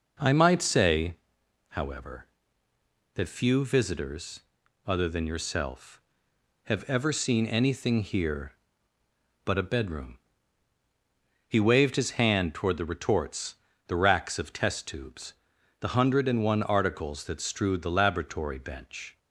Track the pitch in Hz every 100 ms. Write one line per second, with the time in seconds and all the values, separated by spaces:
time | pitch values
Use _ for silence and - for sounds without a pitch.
0 | _ - 135 147 170 180 - 139 90 78
1 | 82 - _ _ _ _ _ 90 69 65
2 | 65 62 - _ _ _ _ _ _ _
3 | _ - 90 - 123 131 131 135 98 76
4 | 69 71 - - _ _ _ _ - 90
5 | 87 82 80 82 - 85 69 64 - -
6 | _ _ _ _ _ _ - 104 - 127
7 | 151 143 - 113 110 110 131 127 127 117
8 | 101 101 80 71 69 _ _ _ _ _
9 | _ _ _ _ - 95 95 120 104 76
10 | 65 67 _ _ _ _ _ _ _ _
11 | _ _ _ _ _ 113 104 123 139 139
12 | 120 - 117 101 87 - 98 87 82 82
13 | - 98 73 - - - _ _ - 87
14 | 98 90 - - 78 - 107 - - 76
15 | 65 - - _ _ _ _ _ - 123
16 | 131 135 131 120 107 107 104 101 95 -
17 | 76 73 - 82 - - 101 92 87 87
18 | 101 92 80 - 73 67 69 69 - -
19 | - _ _